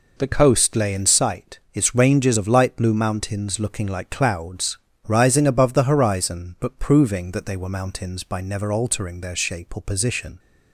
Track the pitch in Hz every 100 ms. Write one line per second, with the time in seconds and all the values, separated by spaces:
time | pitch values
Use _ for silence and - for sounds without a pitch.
0 | _ _ 135 - 147 117 - 113 104 98
1 | 98 - 123 90 _ - _ - - 120
2 | 127 139 127 110 98 123 127 - 113 110
3 | 110 107 - 101 101 101 104 - 104 92
4 | - - 131 90 85 90 - - _ _
5 | - 110 127 135 147 123 127 143 127 147
6 | 117 95 - 87 87 - 123 _ - 143
7 | 131 98 90 92 95 95 92 95 95 -
8 | 95 92 - 92 95 101 104 107 123 -
9 | 92 90 90 87 - 87 85 104 - 98
10 | 120 - 78 90 _ _ _